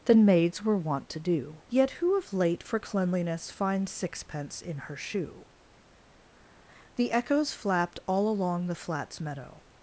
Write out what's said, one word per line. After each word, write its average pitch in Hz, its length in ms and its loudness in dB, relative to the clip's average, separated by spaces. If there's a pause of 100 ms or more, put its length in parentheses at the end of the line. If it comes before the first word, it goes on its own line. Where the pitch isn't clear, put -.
Than 220 200 10
maids 175 380 6
were 214 140 2
wont 151 320 -4
to 165 100 -8
do, 156 500 -2
Yet 262 220 4
who 359 260 0
of - 160 -6
late 175 300 0
for - 160 -4
cleanliness 180 720 -2
Finds 196 400 -2
sixpence - 720 -8
in 165 160 -8
her 139 180 -10
shoe?' - 500 -6 (1500)
The 240 160 0
echoes 285 420 0
flapped 180 540 -2
all 196 200 2
along 180 400 0
the 175 80 -2
flats - 460 -6
meadow. 139 440 -10 (200)